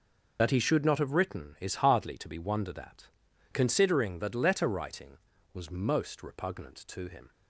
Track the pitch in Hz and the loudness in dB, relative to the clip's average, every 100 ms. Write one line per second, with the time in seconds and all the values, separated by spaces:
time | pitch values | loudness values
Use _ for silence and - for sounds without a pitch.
0 | _ _ _ - 113 131 - 156 151 147 | _ _ _ 0 2 4 4 2 4 2
1 | 139 151 185 - 73 - 98 - 139 120 | 0 0 -2 -4 -12 -8 -8 4 6 6
2 | 82 69 82 82 87 107 95 - 64 - | 2 -12 -10 -8 -2 -2 -2 -8 -14 -18
3 | - _ _ _ _ - 127 - 190 156 | -20 _ _ _ _ 0 2 4 4 4
4 | 107 85 104 117 156 196 143 92 71 - | 2 -2 -4 2 2 2 0 0 -6 -10
5 | 67 67 _ _ _ 92 80 87 107 143 | -16 -20 _ _ _ -12 -8 -4 0 0
6 | - - 73 - 95 92 67 - - - | -2 -12 -14 -8 -8 -6 -12 -16 -14 -10
7 | 90 65 62 _ | -10 -12 -18 _